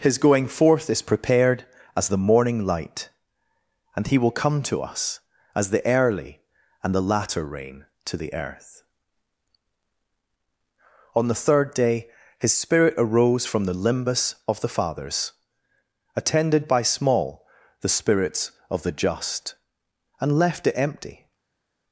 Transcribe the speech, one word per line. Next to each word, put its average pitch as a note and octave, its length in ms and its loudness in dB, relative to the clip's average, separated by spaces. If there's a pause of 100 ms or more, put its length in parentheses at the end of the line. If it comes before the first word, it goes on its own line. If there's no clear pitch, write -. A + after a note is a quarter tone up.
His C3 160 2
going C3+ 300 4
forth D#3+ 420 2
is A2+ 140 -2
prepared B2+ 600 2 (320)
as - 140 -2
the G2+ 80 0
morning A2 480 2
light, E2+ 440 -6 (880)
and G#2+ 120 -4
He C3+ 100 2
will A#2+ 140 4
come D3 320 -2
to - 180 -4
us - 380 -8 (340)
as G2 160 -2
the G2+ 160 -2
early A2+ 540 0 (420)
and F#2+ 140 -2
the F#2+ 80 2
latter G2 420 -2
rain C#2 400 -14 (200)
to - 120 -8
the D#2 160 -8
earth." - 480 -10 (2250)
On A#2 140 2
the A2+ 160 -2
third C#3+ 320 2
day A#2 320 0 (320)
His A#2 120 0
spirit E3 460 2
arose A#2+ 480 2
from G#2 200 -2
the F2+ 120 -2
limbus B2 560 -2 (140)
of A2 140 -2
the - 120 -4
Fathers, D2+ 640 -4 (840)
attended D#3 540 0
by B2 140 2
small A2 640 -2 (360)
the G2 80 -2
spirits - 640 0 (180)
of F2+ 120 -2
the F2 100 -2
just, - 640 -4 (680)
and C#3+ 180 0
left F3 260 -2
it B2+ 140 0
empty. - 500 -8 (640)